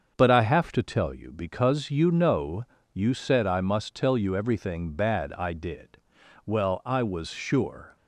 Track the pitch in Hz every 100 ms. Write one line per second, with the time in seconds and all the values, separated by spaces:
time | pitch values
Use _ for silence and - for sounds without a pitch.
0 | _ - 123 123 107 160 - - - 110
1 | 78 65 62 80 82 - 123 147 135 143
2 | 170 170 170 92 73 90 123 _ _ 92
3 | 107 131 - 131 95 92 95 104 - -
4 | 135 127 98 92 110 113 98 85 85 76
5 | 107 104 73 - 90 85 87 76 - -
6 | _ _ - - - 107 95 92 - 131
7 | 117 87 80 - - 139 101 - - _